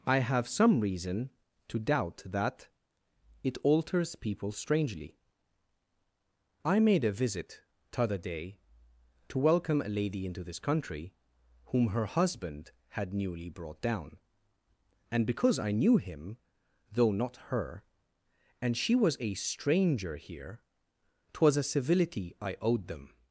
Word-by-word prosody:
I 130 +1 +5
have 125 -2 +1
some 220 - +6
reason 95 +4 -2 0.4
to - - -3
doubt 110 - -1
that - - -3 0.7
it 130 - -2
alters 165 +3 +2
people 100 -2 -5
strangely. 105 - -2 1.5
I 190 +8 +4
made 205 - +6
a 110 - +3
visit 100 -5 -3 0.3
t'other 115 -5 0
day 90 +1 -8 0.7
to - - -4
welcome 155 0 +4
a 105 - -6
lady 100 -2 -3
into 90 0 -7
this 85 -1 -8
country 95 - -3 0.5
whom 125 -2 +2
her 110 +2 -1
husband 95 - -2 0.2
had 100 -2 -5
newly 90 -4 -4
brought 80 -2 -12
down, 110 -10 -3 0.9
and 115 -1 +1
because 230 - +3
I 105 - -2
knew 130 - +6
him, 90 - -10 0.5
though 120 -1 +4
not 120 +5 -2
her, - - -4 0.8
and 120 -1 0
she 230 - +3
was 205 - +4
a 110 -5 -3
stranger 140 - +1
here, - - -13 0.7
'twas 150 -3 +5
a 145 - +2
civility 145 - +1
I 95 -3 -5
owed 115 -4 +1
them. 70 -5 -12
115 Hz, 130 wpm, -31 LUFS, 95-145 Hz, 1.5 s, some